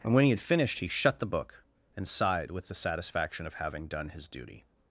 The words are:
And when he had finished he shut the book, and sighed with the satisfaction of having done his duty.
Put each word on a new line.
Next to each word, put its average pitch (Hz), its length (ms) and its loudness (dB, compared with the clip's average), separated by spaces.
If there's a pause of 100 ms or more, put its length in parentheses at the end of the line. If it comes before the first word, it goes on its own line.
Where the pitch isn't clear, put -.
And 113 100 2
when 131 100 8
he 143 80 8
had 107 100 2
finished 165 380 2
he 92 80 -4
shut - 320 2
the - 60 -2
book, 82 380 -6 (320)
and 92 120 -4
sighed 92 420 2
with 90 180 -8
the 98 80 -10
satisfaction 82 720 -4
of 78 100 -8
having 78 300 -6
done 78 240 -6
his 78 180 -14
duty. 62 380 -14 (240)